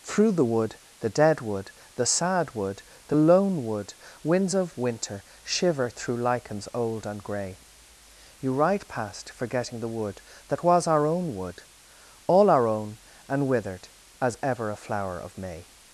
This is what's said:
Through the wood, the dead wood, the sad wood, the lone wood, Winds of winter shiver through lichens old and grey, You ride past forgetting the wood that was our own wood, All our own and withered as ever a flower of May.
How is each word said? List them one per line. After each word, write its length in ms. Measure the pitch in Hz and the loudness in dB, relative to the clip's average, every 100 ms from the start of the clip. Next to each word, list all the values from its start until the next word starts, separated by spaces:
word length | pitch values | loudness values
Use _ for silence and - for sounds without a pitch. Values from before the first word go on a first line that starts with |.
Through 280 | - - 220 | -2 4 4
the 140 | 175 | 4
wood, 320 | 120 113 110 - - - | 2 2 0 -4 -20 -6
the 120 | 113 | -4
dead 300 | 120 156 156 | 4 4 4
wood, 300 | 113 98 98 - - | -2 -6 -8 -18 -16
the 120 | - 120 | -4 0
sad 480 | - 170 185 151 | 0 0 0 -2
wood, 260 | 113 98 98 - - - | -4 -4 -6 -16 -20 0
the 80 | |
lone 520 | 151 156 185 196 175 | 4 6 6 4 -2
wood, 300 | 117 107 101 - - - | -4 -6 -6 -16 -20 -10
Winds 320 | 147 180 196 | 0 2 2
of 240 | 190 175 - | 0 -2 -2
winter 480 | 123 113 - 101 - - | -4 -4 -8 -10 -12 -20
shiver 460 | - - 180 143 123 | -8 0 0 0 -4
through 340 | - - 120 | -4 -6 -2
lichens 460 | 120 123 - 104 - | 0 0 -4 -10 -6
old 320 | 120 117 113 104 | -4 -2 -4 -6
and 160 | 104 | -8
grey, 360 | 101 101 98 95 - - - - - - - - | -6 -6 -6 -12 -20 -20 -20 -20 -20 -20 -20 -8
You 140 | 131 | -4
ride 360 | 131 160 202 - | 2 2 0 -4
past 420 | - 104 - - | -8 -8 -10 -18
forgetting 500 | - 120 127 120 120 | -10 -4 -4 -4 -8
the 140 | 117 | -6
wood 260 | 113 104 95 - - - | -4 -6 -8 -18 -20 -6
that 140 | 147 | 0
was 240 | 170 175 170 | 4 4 4
our 200 | 156 151 | 2 2
own 280 | 175 170 | 0 -4
wood, 280 | 98 90 - - - - - - - - | -6 -8 -10 -20 -20 -20 -20 -20 -10 4
All 240 | 180 208 | 6 8
our 160 | 147 117 | 6 4
own 320 | 107 107 110 - - - | 0 -4 -12 -20 -20 -4
and 220 | 139 135 | -2 2
withered 400 | 123 101 92 - - - - | 0 0 -10 -14 -20 -20 -4
as 160 | 127 110 | -4 -2
ever 260 | 143 120 110 | -4 -2 -4
a 80 | 104 | -6
flower 400 | - 104 98 87 | -6 -6 -4 -8
of 220 | 95 - | -12 -12
May. 300 | 92 82 - - - | -12 -12 -16 -20 -20